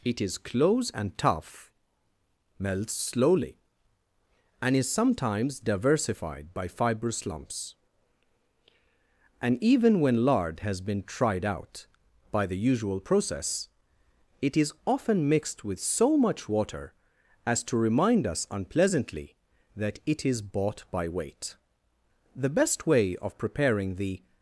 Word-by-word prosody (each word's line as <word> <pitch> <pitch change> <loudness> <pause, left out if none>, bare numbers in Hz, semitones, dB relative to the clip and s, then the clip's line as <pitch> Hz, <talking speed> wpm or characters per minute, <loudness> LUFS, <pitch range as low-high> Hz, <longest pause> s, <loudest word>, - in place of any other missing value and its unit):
It 120 -1 -2
is 95 -5 -3
close 210 - +2
and 100 -3 -6
tough, - - -1 0.9
melts 100 +3 -3
slowly, - - +2 1.0
and 130 +1 +3
is 130 -1 +2
sometimes 135 - +1
diversified 100 - -1
by 95 -2 -5
fibrous 115 +4 -2
lumps. - - -8 1.7
And 125 0 +1
even 230 -4 +6
when 125 -5 +4
lard 90 - +2
has 100 -2 -4
been 100 +1 -4
"tried 105 -2 -1
out" - - -6 0.4
by 105 -2 +1
the 95 -1 -5
usual 110 -4 0
process, 195 - -1 0.7
it 140 +5 -1
is 155 -1 +3
often 225 - +1
mixed 150 -4 0
with 95 -3 -6
so 255 +7 +4
much 245 - +2
water 105 0 -3 0.5
as 120 0 +1
to 120 - -3
remind 120 - +4
us - - -2
unpleasantly 105 - 0 0.4
that 105 0 -4
it 155 0 -1
is 125 -5 0
bought 100 +1 -4
by 85 -2 -2
weight. 90 +2 -7 0.8
The 135 +1 -1
best 300 - +2
way 100 - +4
of - - -9
preparing 105 -10 0
the 95 -1 -5
115 Hz, 125 wpm, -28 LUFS, 100-150 Hz, 1.7 s, even